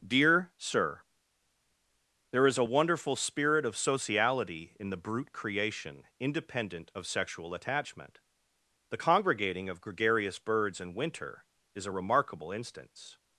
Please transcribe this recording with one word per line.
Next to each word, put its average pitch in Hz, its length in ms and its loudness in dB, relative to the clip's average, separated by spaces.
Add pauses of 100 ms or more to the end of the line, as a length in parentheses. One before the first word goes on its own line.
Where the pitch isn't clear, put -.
Dear 156 520 4
Sir, 87 460 0 (1300)
There 131 160 6
is 123 100 4
a 131 60 4
wonderful 147 560 2
spirit 147 480 0
of 110 100 -2
sociality 104 1040 0
in 98 120 -4
the 95 60 -4
brute 110 360 -6
creation, 101 720 -4 (160)
independent 120 760 -4
of 92 100 -8
sexual 87 480 -4
attachment: 104 680 -6 (720)
the 110 60 -6
congregating 104 760 2
of 87 100 -10
gregarious 107 580 0
birds 107 440 -2
in 87 100 -8
winter 107 540 -8 (280)
is 101 120 -8
a 98 40 -6
remarkable 95 600 -2
instance. - 680 -12 (200)